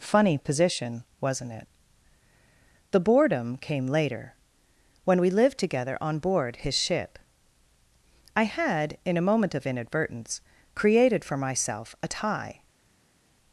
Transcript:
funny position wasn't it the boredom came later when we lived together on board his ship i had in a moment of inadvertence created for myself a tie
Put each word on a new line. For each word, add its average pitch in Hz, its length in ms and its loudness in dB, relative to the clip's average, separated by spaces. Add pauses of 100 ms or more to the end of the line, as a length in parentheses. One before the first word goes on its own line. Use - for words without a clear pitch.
funny 208 340 4
position 135 680 -2 (180)
wasn't 131 300 -4
it 110 160 -14 (1200)
the 196 100 4
boredom 175 560 4
came 135 300 -4
later 131 480 -2 (720)
when 180 160 4
we 180 80 4
lived 226 300 2
together 131 420 -2
on 156 160 -2
board 147 400 -2
his 139 180 -4
ship - 440 -2 (1160)
i 220 80 2
had 202 640 -2
in 180 100 0
a 170 120 2
moment 208 260 2
of 139 140 -4
inadvertence 123 760 -6 (320)
created 220 500 4
for 147 140 -6
myself 127 640 -4
a 165 60 -6
tie 151 560 -6 (920)